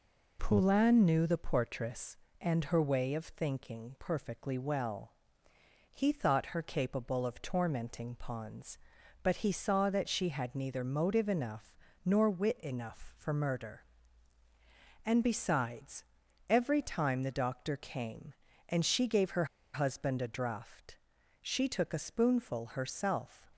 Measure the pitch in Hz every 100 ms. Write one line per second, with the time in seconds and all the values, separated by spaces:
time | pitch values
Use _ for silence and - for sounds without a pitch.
0 | _ _ _ - - 208 190 202 233 240
1 | 180 160 165 170 - 135 117 - 113 -
2 | - - _ _ 175 165 147 165 143 131
3 | 131 151 160 - 156 135 - 113 117 135
4 | - 160 - 117 139 131 135 143 120 104
5 | 113 _ _ _ _ _ _ _ _ -
6 | 285 294 160 135 - 170 160 156 127 135
7 | - 127 123 - - 180 175 135 117 -
8 | 120 117 - 117 110 110 - - - -
9 | - - 185 175 208 - - 196 196 196
10 | - - 180 139 127 135 135 127 127 143
11 | 175 220 208 180 117 110 - - - _
12 | 175 208 214 175 208 - 147 123 117 -
13 | - - - 147 143 131 110 - _ _
14 | _ _ _ _ _ _ _ - - -
15 | - 233 233 214 - 147 117 120 139 -
16 | _ _ _ _ - 233 240 294 - -
17 | 147 131 135 131 127 - - 143 - 139
18 | 113 113 151 - _ _ - 170 165 -
19 | 247 214 190 175 160 _ _ - 139 -
20 | 143 127 123 117 123 104 - - - -
21 | _ _ _ _ - - 262 - 165 147
22 | - - 240 247 - 117 117 - 131 -
23 | 196 143 123 - -